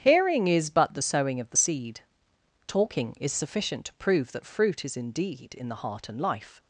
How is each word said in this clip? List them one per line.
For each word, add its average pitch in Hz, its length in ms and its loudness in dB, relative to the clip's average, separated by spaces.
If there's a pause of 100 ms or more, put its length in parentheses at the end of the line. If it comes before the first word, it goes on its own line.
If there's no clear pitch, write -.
Hearing 320 440 6
is 165 240 2
but - 240 4
the 139 80 -2
sowing 135 400 0
of 120 100 -10
the - 60 -2
seed. 123 480 -2 (640)
Talking 175 500 0
is 143 140 -2
sufficient - 540 -4
to - 80 -14
prove 175 400 0
that - 100 -8
fruit - 400 0
is 135 140 -8
indeed 123 600 -6
in 123 120 -8
the 113 60 -6
heart 107 340 -8
and 113 100 -8
life. 151 500 -6